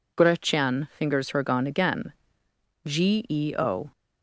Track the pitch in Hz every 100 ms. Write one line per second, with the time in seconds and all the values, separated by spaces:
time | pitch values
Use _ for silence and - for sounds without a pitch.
0 | _ - 170 170 - 156 135 127 143 -
1 | 151 139 131 143 135 127 139 143 180 80
2 | 156 _ _ _ _ _ _ _ 151 147
3 | 190 214 - 151 151 - 127 92 147 _
4 | _ _